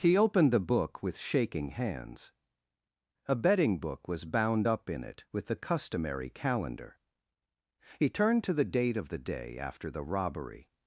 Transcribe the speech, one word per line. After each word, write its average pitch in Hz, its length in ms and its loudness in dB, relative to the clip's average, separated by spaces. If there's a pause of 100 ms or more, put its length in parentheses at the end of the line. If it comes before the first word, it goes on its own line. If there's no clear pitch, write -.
He 175 160 6
opened 196 340 6
the 101 160 2
book 98 360 0
with 95 160 -4
shaking 78 580 -2
hands. 67 540 -6 (960)
A 135 80 2
betting 131 420 4
book 71 300 -6
was 85 180 -4
bound 110 420 2
up 113 240 0
in 71 140 -4
it, 53 300 -12
with 101 140 -4
the 110 100 -2
customary 76 760 -4
calendar. 69 720 -4 (1000)
He 147 100 2
turned 220 360 2
to 180 100 0
the 147 100 2
date 120 320 2
of 87 120 -4
the 80 100 -6
day 62 400 -6
after 69 320 -6
the 73 140 -6
robbery. 76 640 -4 (180)